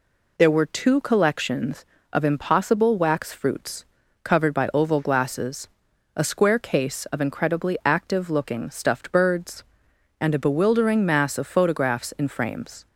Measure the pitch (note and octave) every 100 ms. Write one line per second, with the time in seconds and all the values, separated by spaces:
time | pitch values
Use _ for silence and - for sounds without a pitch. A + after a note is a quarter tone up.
0 | _ _ _ - E3 D#3 D3+ - B3+ C4+
1 | - A3 D#3+ - - B2+ A2+ - _ _
2 | _ D3 D3 D3 - E3+ - G#3+ A3+ G#3
3 | E3 D#3+ - - C#3 - - - _ _
4 | _ _ - E3 D#3 C#3+ B2+ C#3+ D#3 D3+
5 | C#3 C3 C3 - B2 C#3 - _ _ _
6 | _ - D3+ - G3+ A3+ - D3+ C3 -
7 | - D3 C#3+ - E3 E3 F3+ F3+ C#3+ E3
8 | - F#3+ F3 D3+ - A#2 D#3 - - A#2
9 | - F3+ F#3 F3 F3 - - _ _ _
10 | _ _ D#3 D3+ D3 C#3+ G3+ A3+ A3 A3
11 | F#3 D3 C#3+ - C#3 - F3+ D3+ C3 B2
12 | - - C#3+ - A#2 - - - _